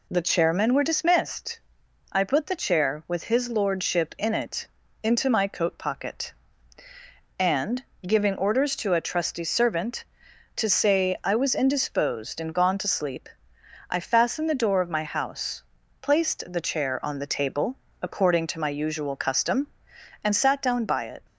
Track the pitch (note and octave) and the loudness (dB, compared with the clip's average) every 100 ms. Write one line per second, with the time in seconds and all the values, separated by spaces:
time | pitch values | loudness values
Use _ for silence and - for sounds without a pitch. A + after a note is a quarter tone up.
0 | _ F3 E3+ - D#3+ E3+ A3+ C4 C#4+ D#4+ | _ -2 0 2 4 4 2 2 2 0
1 | E4 F4 E3 - - - _ _ _ _ | 2 2 0 -10 -12 -14 _ _ _ _
2 | _ G3 G3 D4 - F4+ - E3 C#3 D3+ | _ -2 2 0 0 -6 2 2 2 -2
3 | - F3 - A#3+ A#3+ A3 G3+ F#3+ - F3 | -4 -6 0 0 2 0 0 0 0 0
4 | D#3+ - A3+ F3 A#2 - - _ _ _ | 0 -2 -2 -2 -4 -8 -10 _ _ _
5 | A3 A#3 C4+ A3 G3 - E3+ - D3+ C3+ | 0 2 2 2 0 -2 -4 -2 -6 -4
6 | B2+ - - - _ _ - - - - | -8 -10 -14 -14 _ _ -20 -20 -20 -20
7 | - - _ - F#3 C#3+ D#3 B3+ - _ | -20 -20 _ 0 2 2 0 -4 -6 _
8 | F3+ G#3 G3+ G3 G3 A3+ C#4+ - G3+ E3+ | 0 2 2 2 2 2 0 -2 0 0
9 | - F3 E3 - E3 - A#3+ F3 G#3+ - | 0 -2 -2 -6 -4 0 2 0 -4 -6
10 | - _ - - _ - G#3+ - G#3 G3 | -14 _ -20 -20 _ -4 0 2 4 4
11 | F#3 F#3 F3+ A3 C4+ - C4 C#4 - G3 | 2 0 0 0 0 2 2 2 0 0
12 | D3 A#2 A2 - D#3+ E3 F3+ G3 G3 - | 0 -2 -8 -8 -4 2 2 2 -4 -4
13 | C#3+ - - - _ _ - - - F#3 | -4 -6 -12 -20 _ _ -20 -20 -6 -6
14 | - A#3 A#3+ - D#4+ C#4 G#3+ F#3+ F3 D#3 | 2 4 4 0 -2 0 2 2 0 -2
15 | D#3 D#3 A#2+ - - - _ _ _ _ | -2 -4 -4 -6 -10 -10 _ _ _ _
16 | - D#4 E4 - - F3 - D#3 C#3 C3 | 2 2 2 -6 -6 -4 -4 -2 -2 -2
17 | D3 C#3+ C#3+ - C#3 C#3+ G3 C4 _ _ | -4 -4 -4 -2 -2 0 -2 -4 _ _
18 | F3 - F#3 E3+ E3 D#3+ D3+ D3 D3+ D#3 | -8 2 2 4 0 -4 -4 -2 -4 -2
19 | D3 C#3 - C3 - A3+ C#4+ _ _ - | -4 -4 -2 -2 0 -2 -2 _ _ -20
20 | - - G#3+ G3+ C4+ C#4 C4 B3 G#3+ C3+ | -20 -4 -2 2 2 2 0 0 0 -2
21 | A#2 B2+ _ | -4 -12 _